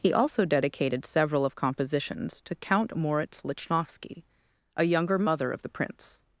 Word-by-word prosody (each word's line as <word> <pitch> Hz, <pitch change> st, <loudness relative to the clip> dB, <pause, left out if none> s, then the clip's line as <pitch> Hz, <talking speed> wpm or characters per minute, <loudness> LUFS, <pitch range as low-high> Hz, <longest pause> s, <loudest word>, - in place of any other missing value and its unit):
He 190 Hz, -, +5 dB
also 235 Hz, -, +3 dB
dedicated 140 Hz, -4 st, +1 dB
several 150 Hz, -3 st, +2 dB
of 135 Hz, -, -1 dB
compositions 140 Hz, +2 st, -2 dB
to 175 Hz, -, -6 dB
Count 195 Hz, +6 st, +1 dB
Moritz 150 Hz, -1 st, -1 dB
Lichnowsky, 165 Hz, +3 st, -4 dB, 0.5 s
a 165 Hz, -, +3 dB
younger 170 Hz, +3 st, +3 dB
mother 160 Hz, -10 st, +1 dB
of -, -, -6 dB
the -, -, -9 dB
Prince. -, -, -7 dB
155 Hz, 150 wpm, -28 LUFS, 140-175 Hz, 0.5 s, He